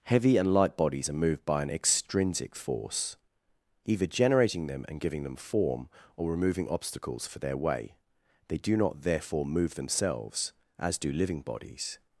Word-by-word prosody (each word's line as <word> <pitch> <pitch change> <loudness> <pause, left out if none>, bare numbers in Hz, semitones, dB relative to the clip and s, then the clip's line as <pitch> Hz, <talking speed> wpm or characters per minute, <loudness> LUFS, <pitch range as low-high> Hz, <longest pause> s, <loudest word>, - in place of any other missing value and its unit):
Heavy 125 +1 +6
and 95 +1 +4
light 95 0 +5
bodies 70 -5 +1
are - - -5
moved 80 0 0
by 75 -1 +1
an 70 - -4
extrinsic 95 +4 +2
force, - - -3 0.7
either 105 -3 +2
generating 120 - +4
them 70 -1 -7
and 75 -1 -9
giving 75 -2 -3
them 70 -2 -8
form, 65 0 -1 0.3
or 85 -1 -2
removing 90 +1 0
obstacles - - -4
for - - -12
their 70 0 -3
way. 70 - -2 0.5
They - - -2
do 110 - +1
not 95 -10 +1
therefore 80 -3 0
move 80 +2 0
themselves, 70 -1 -1 0.2
as - - -1
do 70 - -2
living 85 0 -1
bodies. - - -7
80 Hz, 160 wpm, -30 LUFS, 70-95 Hz, 0.7 s, Heavy